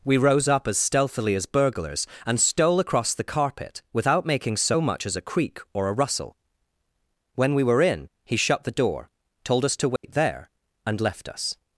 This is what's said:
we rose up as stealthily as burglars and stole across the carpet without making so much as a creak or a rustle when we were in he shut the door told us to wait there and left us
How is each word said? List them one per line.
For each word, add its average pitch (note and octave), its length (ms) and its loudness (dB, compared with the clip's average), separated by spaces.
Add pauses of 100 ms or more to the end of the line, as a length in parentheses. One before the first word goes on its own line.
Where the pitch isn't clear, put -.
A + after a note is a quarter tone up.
we C3+ 140 2
rose C#3 300 4
up C#3+ 200 0
as G#2 120 -2
stealthily B2 560 0
as F#2+ 100 -2
burglars G2 600 -2 (180)
and A#2 140 0
stole F3 400 4
across C3 340 -2
the - 100 -6
carpet - 680 -4
without C#3 340 2
making B2+ 320 0
so D#3+ 240 2
much B2+ 240 -2
as F#2 120 -6
a F2+ 40 -4
creak - 380 -2 (140)
or G2 160 0
a G2 40 0
rustle - 440 -2 (1000)
when C3+ 200 2
we C#3 100 2
were A#2+ 160 4
in G2+ 280 0 (140)
he - 140 -2
shut - 260 0
the B2 80 -6
door G2 380 -2 (340)
told B2+ 220 2
us C3+ 120 -2
to C#3 120 0
wait - 220 -6
there B2 400 -4 (340)
and G#2+ 160 -2
left G#2+ 260 -4
us - 320 -8 (180)